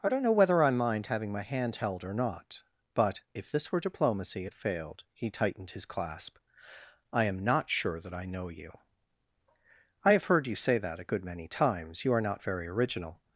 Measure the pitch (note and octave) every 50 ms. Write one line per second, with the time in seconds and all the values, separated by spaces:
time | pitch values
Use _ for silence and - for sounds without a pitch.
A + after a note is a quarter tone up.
0 | - G3+ B3+ C4+ C4 A#3 A3+ G#3 G3 F3+ F3+ E3+ D3+ C#3 B2+ B2 A#2+ A#2 A2 G#2+
1 | G#2 - A2+ A2 A2 G2+ G2+ G#2 G2 - C3+ C3 B2+ A#2+ A2 - A2+ G2+ F#2+ F2+
2 | F#2 F#2 G2+ A2+ B2+ A2+ E2+ - - _ - - _ _ _ _ _ _ _ -
3 | A2 G2+ F#2+ - _ _ _ G#2 F#2+ - - D3 - - - F3 - F#2 - -
4 | D#3 B2+ G#2+ G2 F#2 - - F#2+ F#2 G2 - _ - G#2+ F#2 E2 D#2+ D2+ D#2 -
5 | - _ _ - - A2 - - A2+ G#2 - - F#2+ - - G2 - - - G2
6 | F2 D#2+ D#2 D#2 - - _ _ _ _ _ - - - - - - - _ _
7 | _ _ - A#2+ A2 G#2 F#2+ F#2 F#2+ A2+ C3 C3 - - - - - G2 E2 E2
8 | F2 F#2 F2 F2+ F2+ F#2 F#2 F#2 F2+ F2 E2+ E2 D#2 D#2+ - - _ _ _ _
9 | _ _ _ _ _ _ _ _ _ _ _ _ _ _ - _ _ _ _ _
10 | - G3 G#3 G3 - - F#3 D#3+ C3+ B2+ G#2+ - - - B2 A2 G2 E2+ D#2+ F2+
11 | F2+ - G#2+ G2 G2 F2+ F2 F2 E2 - - - D#3 C3 G2+ F2 D#2+ E2 E2 -
12 | - C3+ A#2+ A2+ A2 G#2 G2+ - - G#2 F#2+ F2+ E2+ E2+ F2+ A2 B2 A#2+ - G2
13 | F2 E2 E2 _ _ _ _